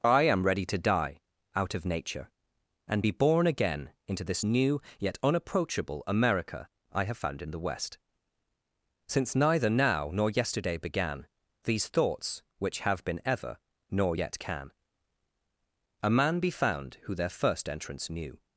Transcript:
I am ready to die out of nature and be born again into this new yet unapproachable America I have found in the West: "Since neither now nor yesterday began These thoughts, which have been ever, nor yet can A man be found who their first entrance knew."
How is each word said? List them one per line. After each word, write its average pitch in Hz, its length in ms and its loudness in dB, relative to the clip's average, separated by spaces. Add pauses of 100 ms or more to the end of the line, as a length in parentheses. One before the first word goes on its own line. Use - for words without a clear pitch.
I 123 200 6
am 117 180 4
ready 95 240 2
to 95 140 -4
die 85 400 0 (360)
out 95 200 0
of 85 100 -6
nature 82 460 -4 (560)
and 104 160 0
be 107 100 4
born 165 380 4
again 82 420 -2 (160)
into 92 160 -4
this 90 240 -2
new 131 380 2 (180)
yet 92 220 -2
unapproachable 143 840 0
America 101 640 0 (240)
I 98 120 0
have 110 120 -4
found 71 240 -4
in 80 100 -8
the 82 120 -6
West: - 360 -6 (1080)
"Since 131 260 -2
neither 143 360 4
now 107 420 2
nor 107 180 2
yesterday 101 460 -2
began 80 520 -4 (360)
These 110 240 0
thoughts, - 540 -2 (160)
which - 220 -4
have 98 260 -2
been 85 180 -4
ever, 65 340 -4 (320)
nor 95 260 2
yet 85 260 -4
can 69 340 -8 (1300)
A 107 80 0
man 143 300 4
be 180 100 0
found 71 540 -2
who 101 100 -6
their 87 160 -2
first 92 400 -2
entrance 73 400 -8
knew." 80 300 -6 (180)